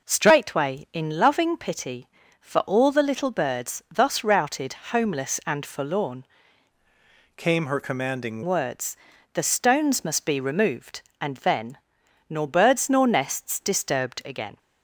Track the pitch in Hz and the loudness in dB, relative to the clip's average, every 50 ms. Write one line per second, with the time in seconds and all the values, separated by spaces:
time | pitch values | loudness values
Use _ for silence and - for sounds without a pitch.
0 | _ - - - - - - - - - - 170 147 135 131 139 - _ - 170 | _ -4 -4 4 6 8 6 6 4 0 -2 0 0 0 -4 -8 -14 _ -8 -6
1 | 160 156 156 160 208 277 285 - 330 330 339 - - - 165 - - 139 127 123 | -4 -4 0 4 2 4 4 2 0 -2 -2 -4 -4 -6 -6 -6 -8 -8 -10 -10
2 | 131 _ _ _ _ _ _ _ _ - - - - - 185 220 262 285 269 294 | -12 _ _ _ _ _ _ _ _ -2 -2 0 0 2 4 4 4 4 4 2
3 | 285 277 269 - 294 262 226 - 156 139 127 123 127 - - - _ _ - - | 2 2 0 -2 -4 -4 -2 -2 -2 -2 -2 -4 -6 -8 -10 -12 _ _ 0 2
4 | 240 277 - - - 214 208 185 151 135 - - 135 127 - - - - - 233 | 2 2 2 -4 2 4 4 4 2 0 -6 -8 -8 -10 -10 -12 -10 -2 -2 0
5 | 233 214 170 135 135 - - - - 165 151 147 143 - - - 139 143 175 208 | 0 0 -2 -4 -4 -4 -6 -6 -4 -4 -6 -6 -6 -10 -8 -8 -6 -4 -2 -4
6 | 196 135 123 131 131 _ _ _ _ _ _ _ _ _ _ _ _ _ _ _ | -4 -4 -8 -12 -16 _ _ _ _ _ _ _ _ _ _ _ _ _ _ _
7 | _ _ _ _ _ _ _ - - 170 165 165 160 131 143 135 - - 135 127 | _ _ _ _ _ _ _ -4 0 0 0 0 0 -2 -4 -4 -4 -4 -6 -4
8 | 131 131 131 127 120 117 110 110 113 175 185 170 135 123 - - - - - _ | -4 -4 -4 -4 -6 -8 -8 -6 -4 -2 -2 -2 -2 -4 -6 -8 -10 -10 -10 _
9 | _ - _ _ _ _ _ - 156 - - - - 247 254 294 311 294 262 - | _ -20 _ _ _ _ _ -4 0 0 -2 2 4 4 4 4 2 0 0 0
10 | - 165 147 - _ - 147 135 131 135 143 180 220 180 123 - - - - - | -2 -4 -4 -2 _ -2 -2 0 -2 -2 0 2 0 0 0 -6 -12 -16 -16 -16
11 | _ _ _ _ 160 147 135 - - 185 160 120 110 117 135 _ _ _ _ _ | _ _ _ _ -8 -8 -8 -2 0 0 0 0 -4 -10 -14 _ _ _ _ _
12 | _ _ _ _ _ _ 160 156 151 139 - 175 202 247 269 247 - - 269 269 | _ _ _ _ _ _ -4 -4 -4 0 4 6 6 6 6 4 2 2 4 4
13 | 262 247 208 139 139 - - - _ - - - _ - 190 - - - 147 131 | 4 4 4 2 0 0 -6 -8 _ -6 -8 -4 _ -2 -2 -2 -2 -2 -2 -2
14 | 127 123 - - - 139 131 123 110 101 - _ _ _ _ _ | -2 -4 -8 -12 -12 -12 -10 -10 -10 -10 -12 _ _ _ _ _